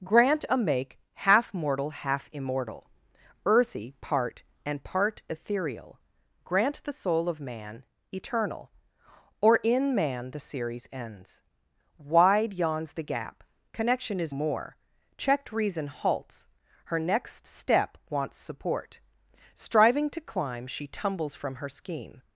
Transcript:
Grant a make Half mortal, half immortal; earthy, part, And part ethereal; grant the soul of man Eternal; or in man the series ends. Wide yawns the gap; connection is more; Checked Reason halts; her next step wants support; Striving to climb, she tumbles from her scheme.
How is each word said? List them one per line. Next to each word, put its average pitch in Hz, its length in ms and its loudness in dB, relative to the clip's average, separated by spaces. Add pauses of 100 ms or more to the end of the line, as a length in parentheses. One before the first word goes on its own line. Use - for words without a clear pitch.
Grant 247 460 4
a 262 80 2
make 147 400 0 (160)
Half 214 400 4
mortal, 147 380 -2
half 139 400 -4
immortal; 131 580 -6 (560)
earthy, 208 460 2 (100)
part, 127 400 -2 (240)
And 147 180 -4
part 202 460 -2
ethereal; 156 720 -6 (440)
grant 220 420 0
the 294 60 -4
soul 170 380 0
of 156 100 -4
man 117 460 -8 (260)
Eternal; 185 600 -4 (680)
or 220 200 8
in 262 320 2
man 131 380 0
the 147 80 -8
series 120 520 -6
ends. 110 520 -12 (560)
Wide 185 560 4
yawns 160 380 0
the 160 100 -6
gap; 123 400 -4 (300)
connection 226 460 0
is 156 140 -2
more; 139 460 -4 (400)
Checked 277 340 0
Reason 185 360 -2
halts; - 580 -4 (400)
her 165 140 -2
next 180 480 -2
step - 500 0 (100)
wants 139 280 -4
support; - 640 -6 (560)
Striving 247 560 4
to 311 100 -8
climb, 127 460 -6
she - 180 -8
tumbles 170 480 -4
from 131 220 -8
her 139 140 -8
scheme. 127 520 -10 (140)